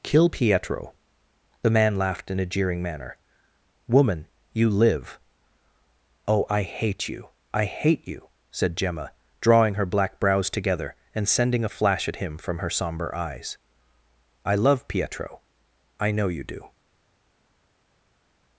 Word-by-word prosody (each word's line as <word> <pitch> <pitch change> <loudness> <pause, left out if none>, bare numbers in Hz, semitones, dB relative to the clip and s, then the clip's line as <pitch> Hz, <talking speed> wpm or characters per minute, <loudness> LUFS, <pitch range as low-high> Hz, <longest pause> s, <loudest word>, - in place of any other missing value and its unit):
Kill 160 +4 +6
Pietro!", 110 - 0 0.7
the - - +4
man 110 -2 +4
laughed 95 -1 -2
in 95 - -2
a 95 - 0
jeering 90 -1 -1
manner, 80 -8 -7 0.7
woman, 115 - +4 0.2
you 115 0 +3
live." 100 - +2 1.1
Oh, 105 -1 +3
I 105 0 +1
hate 100 +3 -3
you! - - -10 0.2
I 105 0 +2
hate 150 +8 +1
you!" - - -11 0.2
said 85 -2 -1
Gemma, 90 -5 -3 0.3
drawing 115 -3 +6
her 100 -1 0
black 95 +1 -1
brows 95 -1 +3
together, - - -2 0.2
and 105 -2 -2
sending 120 +2 +3
a 110 - -1
flash - - +1
at - - -3
him 75 - -6
from 85 +1 -5
her 85 - -3
somber 85 -1 -2
eyes. 85 -4 -6 0.9
I 100 - +2
love 130 +5 +3
Pietro - - -5 0.6
!"I 105 0 +1
know 105 -1 0
you 90 -2 -4
do. - - -12
100 Hz, 140 wpm, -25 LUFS, 90-110 Hz, 1.1 s, Kill